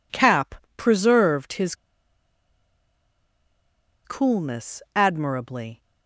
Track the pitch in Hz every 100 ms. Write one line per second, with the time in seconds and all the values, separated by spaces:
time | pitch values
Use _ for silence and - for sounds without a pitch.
0 | _ - 254 165 - - _ - 240 208
1 | 214 240 185 147 - - 185 - _ _
2 | _ _ _ _ _ _ _ _ _ _
3 | _ _ _ _ _ _ _ _ _ _
4 | _ - 269 220 151 117 - - - 208
5 | 196 156 147 131 120 127 113 113 _ _